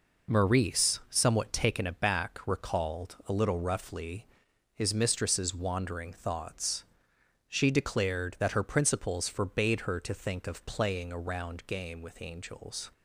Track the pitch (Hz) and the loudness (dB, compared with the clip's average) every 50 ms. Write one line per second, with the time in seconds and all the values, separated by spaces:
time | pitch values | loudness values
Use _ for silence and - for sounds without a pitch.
0 | _ _ _ _ _ - 113 107 98 92 117 135 110 82 - - - - - - | _ _ _ _ _ 2 6 6 8 8 8 6 6 4 2 2 2 2 2 -2
1 | - _ - - - 127 113 107 - - - - - 117 - - 98 87 85 _ | -8 _ 0 4 4 6 4 4 2 0 -2 2 2 2 2 2 -2 -2 -2 _
2 | - 104 98 85 - - - - - - 95 - - - - 90 82 80 80 85 | 2 2 2 2 -2 -4 -8 -8 -4 -4 -4 -4 -2 -2 0 0 0 0 -2 -6
3 | 90 - - - - - 98 101 107 98 90 87 85 90 92 95 - - - 85 | -8 -10 -12 -14 -4 -2 2 2 2 2 2 0 0 0 -2 -2 -4 -8 -8 -8
4 | 85 82 87 107 - _ _ _ _ _ _ _ _ _ _ - 110 104 104 110 | -6 -6 -8 -8 -10 _ _ _ _ _ _ _ _ _ _ -2 0 0 2 2
5 | 117 113 - - 110 92 - - 92 87 92 87 87 92 90 92 95 87 87 85 | 2 2 2 0 2 0 2 0 0 -2 -4 -2 -4 -2 -2 -2 -2 -4 -4 -6
6 | 85 87 87 - - 101 85 82 78 85 - - - - - - - _ _ _ | -8 -10 -12 -6 -4 -4 -2 -2 -6 -8 -8 -4 -4 -2 -2 -4 -8 _ _ _
7 | _ _ _ _ _ _ _ _ _ _ - - 143 135 135 143 - - - 120 | _ _ _ _ _ _ _ _ _ _ 0 2 2 4 4 2 0 2 0 2
8 | 98 95 92 90 90 90 - - 104 95 - 107 98 - - 147 147 - - - | 2 2 0 0 -2 -4 -2 0 0 2 2 0 0 2 2 2 4 4 2 0
9 | - 104 87 87 - - - - 101 95 - - 107 110 113 110 - - 92 87 | -2 -4 -2 -2 -4 -4 0 -2 -2 0 2 0 2 2 2 0 0 -2 -4 -4
10 | - - 101 - - 104 92 90 - 90 85 - _ - - - 110 101 95 90 | -4 -6 -6 -4 -4 -4 -4 -4 -6 -8 -10 -8 _ -10 -2 0 0 0 0 -2
11 | 87 87 87 87 85 90 90 87 87 85 87 85 - - 104 95 90 85 85 82 | -4 -6 -6 -6 -4 -4 -4 -4 -4 -6 -8 -10 -6 -6 -6 -6 -4 -8 -10 -10
12 | 82 82 - - 90 85 85 87 - - - - - - - - - - _ _ | -12 -14 -12 -12 -12 -10 -10 -10 -10 -12 -12 -12 -12 -10 -10 -10 -10 -10 _ _